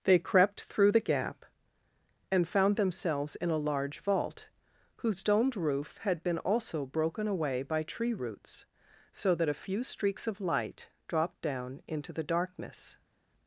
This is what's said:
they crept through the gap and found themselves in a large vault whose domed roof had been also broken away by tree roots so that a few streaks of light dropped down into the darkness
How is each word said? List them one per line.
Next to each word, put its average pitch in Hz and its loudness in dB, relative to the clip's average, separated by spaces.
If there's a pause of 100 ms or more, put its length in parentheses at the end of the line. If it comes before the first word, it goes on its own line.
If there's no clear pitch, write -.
they 185 6
crept 185 4
through 202 4
the 214 4
gap 131 -2 (880)
and 180 4
found 202 2
themselves 160 -2
in 170 -2
a 156 2
large 143 -2
vault - -2 (500)
whose 220 -2
domed 220 2
roof 147 -2
had 180 -2
been 170 0
also 170 -2
broken 160 -2
away 147 -2
by 156 -2
tree 233 -4
roots 123 -8 (460)
so 180 2
that 156 2
a - -4
few 208 -2
streaks - -2
of 202 -6
light 143 -2 (200)
dropped 165 -2
down 131 -4
into 151 -6
the 156 -4
darkness - -6 (500)